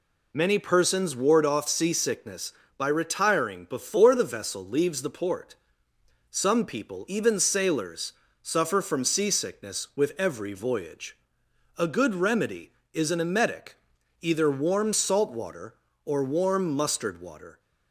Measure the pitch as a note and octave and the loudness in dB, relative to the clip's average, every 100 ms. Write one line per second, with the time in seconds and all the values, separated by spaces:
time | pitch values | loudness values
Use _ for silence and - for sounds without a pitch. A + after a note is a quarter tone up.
0 | _ _ _ C3+ F3+ G3+ - F3+ F3 F#3+ | _ _ _ -2 2 0 4 4 4 0
1 | F#3 B2+ C3+ D#3+ D3 D3 - - E3 D#3 | -2 0 6 6 6 2 0 0 0 0
2 | C#3+ A2+ A2 F#2 - _ _ _ C#3 D3+ | -2 -4 -8 -12 -12 _ _ _ -2 0
3 | E3 - G#3 F#3 A2+ F#2 F2 B2+ - F3 | -2 0 2 2 0 -6 -10 -10 -4 6
4 | A3+ B3+ E3 A#2 G#2 G2 F#2+ C3+ F3+ C#3+ | 8 8 0 -4 -6 -8 -4 0 0 -2
5 | C#3+ - E3 - - - _ _ _ _ | -8 -6 -4 -4 -8 -20 _ _ _ _
6 | _ _ _ - F#3+ A#3 G#3+ A2+ - F#2+ | _ _ _ -2 2 2 0 -8 -10 -12
7 | G2+ G3+ A3 G3+ - F#3+ F#3+ C#3 F2+ E2 | -6 2 2 2 0 2 2 0 -2 -10
8 | - _ _ _ - E3 D#3+ G3 F3+ D3 | -12 _ _ _ -2 0 2 0 0 -2
9 | B2 - G3+ - G2 - G2+ F#2 - - | 0 0 0 -2 -4 -10 -10 -10 -10 -2
10 | C#3+ - F#3+ A2 G2+ G2 A#2+ A#2 E2 - | -2 0 -2 -2 -8 -6 -4 -4 -6 -14
11 | - - _ _ _ _ _ - E3+ F3+ | -18 -18 _ _ _ _ _ -4 -2 2
12 | C4+ F#3 F#3+ A#3 B2 F2+ E2+ _ _ D#3+ | 0 2 0 0 -2 -6 -14 _ _ -4
13 | D#3+ F3 E3+ G3+ G#3 D#2+ - - _ _ | -2 0 0 0 0 -2 -14 -20 _ _
14 | _ _ E3+ D#3+ D3+ C3+ D#3+ G3 A3 G#3 | _ _ -2 2 2 2 0 0 0 0
15 | - G3 G#3+ A#2 F#2 E2+ G2+ _ _ _ | 2 2 0 -4 -10 -12 -16 _ _ _
16 | - C#3+ C3+ D#3 F#3+ F#3+ F3+ C#3 D3 - | -4 -2 0 0 0 0 0 0 -2 -2
17 | A2 E2+ F2 D#2 E2+ - _ _ _ | -4 -8 -16 -16 -20 -20 _ _ _